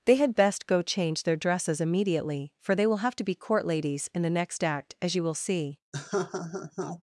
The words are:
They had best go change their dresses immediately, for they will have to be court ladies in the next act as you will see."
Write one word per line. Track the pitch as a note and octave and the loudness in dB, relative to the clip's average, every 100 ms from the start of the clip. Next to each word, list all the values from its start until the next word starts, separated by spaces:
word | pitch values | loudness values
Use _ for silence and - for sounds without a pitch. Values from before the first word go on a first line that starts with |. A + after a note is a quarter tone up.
They | - | 6
had | C4 C#4+ | 6 6
best | G#3+ G3+ - | 4 4 2
go | - F3+ | 0 2
change | F3 - E3 D#3+ | 2 0 0 0
their | - | -2
dresses | D#3+ F3 F3+ - D#3 | 0 0 0 -2 -2
immediately, | E3 F3 G3 D#3+ D3+ C#3+ C#3+ _ | 0 2 2 0 -2 -6 -8 _
for | - | -2
they | G3 G#3+ | 2 2
will | G#3+ | 2
have | A#3+ - | -2 -2
to | |
be | G3 | -4
court | F3 - A3 E3+ | -4 0 0 2
ladies | D#3+ D3+ C#3+ - | 0 0 -4 -4
in | F3 | -2
the | E3 | 0
next | E3+ F3 - | 0 -2 -2
act | E3 C#3+ - - | -2 -2 -8 -6
as | F3+ | -2
you | F3 | 0
will | E3 | -2
see." | D#3 - F#3 C#3+ D3 _ C#3+ - G3+ F3+ F#3 E3+ F3+ D#3 - D3+ E3+ _ | -2 -2 -2 -2 -8 _ -14 -4 -4 -4 -6 -8 -10 -10 -8 -8 -8 _